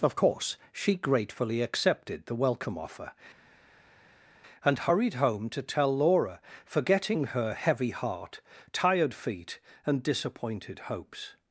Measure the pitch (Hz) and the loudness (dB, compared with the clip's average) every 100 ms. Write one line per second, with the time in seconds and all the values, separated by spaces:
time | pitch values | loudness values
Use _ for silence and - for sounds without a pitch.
0 | 147 - 190 - - - - - - 185 | 2 4 2 2 -6 -8 -14 -2 0 2
1 | 139 131 107 - 117 117 120 - 185 - | 2 2 2 -4 -2 0 -2 0 0 0
2 | - 82 - 120 131 120 - 85 80 - | -6 -10 -6 0 0 0 -4 -6 -8 -12
3 | - - - - _ _ _ _ _ _ | -14 -16 -20 -20 _ _ _ _ _ _
4 | - _ _ - - - 143 143 - 180 | -20 _ _ -20 -20 0 0 2 2 2
5 | 240 123 131 104 113 - 135 - 139 135 | 2 2 2 2 -4 -6 -4 0 2 4
6 | 151 185 104 90 - - - 151 127 196 | 4 4 2 -6 -18 -20 -4 -2 2 2
7 | - 214 135 127 113 104 165 127 123 - | 2 -2 0 0 -2 0 0 0 -2 -2
8 | 120 90 87 - _ - - - 180 185 | -4 -4 -10 -18 _ -20 -10 0 2 4
9 | 151 - - 90 87 - - - - 139 | 2 0 -6 -6 -10 -16 -16 -6 0 0
10 | 131 131 123 - 117 104 - 95 - 95 | 0 -2 -4 -6 -6 -6 -8 -12 -8 -8
11 | 82 - - - _ | -8 -14 -16 -18 _